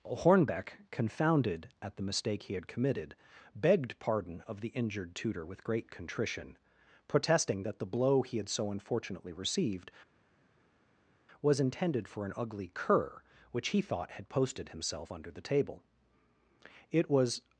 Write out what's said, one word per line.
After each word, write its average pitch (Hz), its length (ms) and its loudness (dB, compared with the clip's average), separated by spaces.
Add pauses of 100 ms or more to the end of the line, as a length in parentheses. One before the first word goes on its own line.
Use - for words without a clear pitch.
Hornbeck, 127 840 4
confounded 117 920 0
at 101 140 -10
the 101 80 -6
mistake 98 400 -2
he - 120 -8
had 90 140 -6
committed, 120 480 -2 (400)
begged 151 440 2
pardon 90 480 -2
of 104 140 -8
the 113 80 -6
injured 104 460 -4
tutor 90 300 -4
with 90 180 -14
great 113 260 -2
contrition 82 680 -6 (500)
protesting 139 560 2
that - 160 -6
the 104 80 -4
blow 127 340 4
he - 160 -4
had 104 140 -4
so 104 200 -2
unfortunately 101 640 -6
received, 95 580 -2 (1500)
was 147 180 4
intended 131 480 0
for 104 160 -6
an 95 100 -6
ugly 107 380 -6
cur, 120 480 2 (300)
which - 180 -4
he 208 120 2
thought 87 320 -4
had - 140 -12
posted - 420 -2
himself 80 440 -8
under 85 200 -12
the - 100 -14
table. 131 420 0 (1080)
It 165 160 2
was 131 320 4 (180)